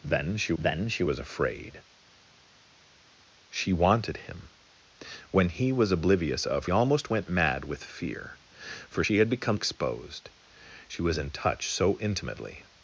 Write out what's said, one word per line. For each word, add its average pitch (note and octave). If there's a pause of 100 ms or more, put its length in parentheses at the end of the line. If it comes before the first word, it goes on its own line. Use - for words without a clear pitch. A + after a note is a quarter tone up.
Then D2+
she G2+
then D#2+
she G#2+
was D2+
afraid. - (1700)
She -
wanted F#2
him. - (840)
When F#2
he B2+
was A2+
oblivious E2+
of C#2+
almost B2
went G#2
mad C#2+
with C#2+
fear. - (500)
For F2+
she G2+
had A2
become A#2
exposed. - (580)
She -
was E2+
in C#2+
touch -
so F#2
intimately. B1 (180)